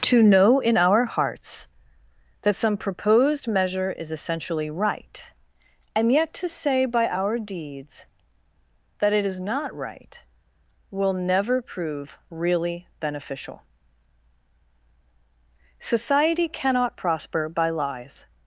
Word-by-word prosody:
To 240 Hz, -2 st, +6 dB
know 205 Hz, +5 st, +7 dB
in 230 Hz, -3 st, +2 dB
our 205 Hz, +7 st, +5 dB
hearts 230 Hz, -, -1 dB, 0.7 s
that 205 Hz, -1 st, +2 dB
some 210 Hz, 0 st, +3 dB
proposed 230 Hz, +9 st, +2 dB
measure 190 Hz, -2 st, 0 dB
is 160 Hz, -1 st, -9 dB
essentially 160 Hz, 0 st, -2 dB
right, 205 Hz, +7 st, -4 dB, 0.6 s
and 225 Hz, +2 st, +2 dB
yet 315 Hz, +4 st, +3 dB
to 360 Hz, -, -2 dB
say 275 Hz, -6 st, +2 dB
by 235 Hz, -2 st, +1 dB
our 200 Hz, +5 st, -1 dB
deeds 150 Hz, -, -9 dB, 0.9 s
that 205 Hz, 0 st, +2 dB
it 210 Hz, -1 st, +2 dB
is 185 Hz, -1 st, -3 dB
not 260 Hz, +10 st, -4 dB
right, -, -, -11 dB, 0.7 s
will 195 Hz, 0 st, 0 dB
never 190 Hz, +7 st, 0 dB
prove 155 Hz, -, -7 dB
really 175 Hz, +1 st, -2 dB
beneficial. 145 Hz, -3 st, -7 dB, 2.2 s
Society 295 Hz, +9 st, +3 dB
cannot 255 Hz, -5 st, -1 dB
prosper 160 Hz, -2 st, -1 dB
by 165 Hz, 0 st, 0 dB
lies. 140 Hz, -5 st, -2 dB
195 Hz, 110 wpm, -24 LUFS, 165-235 Hz, 2.2 s, know